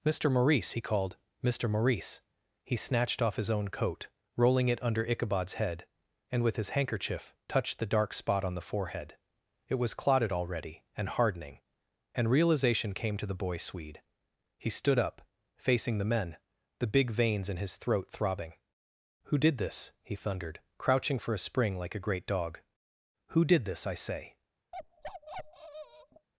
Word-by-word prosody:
"Mister 155 0 +3
Maurice," 130 - +5
he 115 - -2
called. 95 -5 -2 0.2
"Mister 125 -1 +2
Maurice." 110 +2 +1 0.4
He - - -2
snatched 120 +2 +2
off 115 -4 +2
his 110 0 0
own 105 -2 -1
coat, - - -4 0.3
rolling 125 +1 +4
it 120 -2 +1
under 115 -2 0
Ichabod's 100 -6 -1
head, 85 0 -3 0.5
and 120 -1 +1
with 115 -2 +2
his 110 -3 0
handkerchief 125 -8 -2
touched - - 0
the 115 - -1
dark 110 0 +1
spot 100 0 +1
on 90 -1 -3
the 90 -2 -7
forehead. 95 -3 -6 0.5
It - - 0
was 125 -2 +1
clotted 130 -6 +2
already 85 -3 -5
and - - -3
hardening, 85 - -1 0.6
and 120 -2 +1
realization 130 -7 +4
came 105 +1 -3
to 105 - -4
the 100 -1 -5
boy 90 -1 -4
Swede. 80 -3 -2 0.6
He - - -4
stood - - +4
up, - - -2 0.4
facing 120 -3 +2
the 100 - -1
men, 105 -8 -1 0.4
the 120 - 0
big 125 +3 +3
veins 105 -4 +1
in 95 - -4
his 95 -1 +1
throat 95 - -1
throbbing. 95 -6 -3 0.7
"Who 145 - +1
did 150 -2 +4
this?" - - +1
he - - -6
thundered, 95 -5 -6 0.2
crouching 130 +1 +2
for 115 - -3
a 105 - -2
spring 105 0 +1
like 90 +3 -7
a - - -3
great 95 -2 -3
dog. 85 -4 -3 0.7
"Who 165 +1 +3
did 170 +1 +5
this, - - 0
I - - -2
say?" - - -1
110 Hz, 165 wpm, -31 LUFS, 95-125 Hz, 0.7 s, Maurice